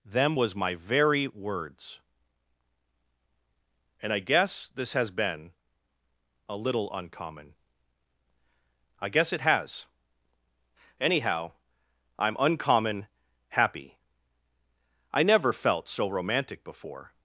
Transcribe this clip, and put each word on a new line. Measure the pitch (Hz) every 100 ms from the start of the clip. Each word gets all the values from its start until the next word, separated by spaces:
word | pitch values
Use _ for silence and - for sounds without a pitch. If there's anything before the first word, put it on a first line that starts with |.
Them | 107 113 143
was | 151 117
my | 98 92
very | 87 90 135 151 143 135
words. | 107 101 95 78 71 - - _ _ _ _ _ _ _ _ _ _ _ _ _ _ _ _ _ _ _ _
And | 107
I | 104
guess | 98 156 196 - -
this | 131 123
has | 139 113
been | 95 101 78 82 _ _ _ _ _ _ _ _ _ -
a | 104
little | 120 120 101
uncommon | 95 87 - 85 78 76 _ _ _ _ _ _ _ _ _ _ _ _ _ _ _
I | 101
guess | 147 170
it | 170
has. | 156 127 78 - - _ _ _ _ _ _ _ _ _ _ _
Anyhow, | 139 175 113 82 85 _ _ _ _ _ _ -
I'm | 107 107
uncommon | 143 160 - 120 110 104 98 _ _ _ _
happy. | - 117 - 67 _ _ _ _ _ _ _ _ _ _ _ _
I | 135
never | 175 214 135
felt | - 123 87 -
so | - 104
romantic | 95 90 123 135 82
before. | 85 - 80 67 - _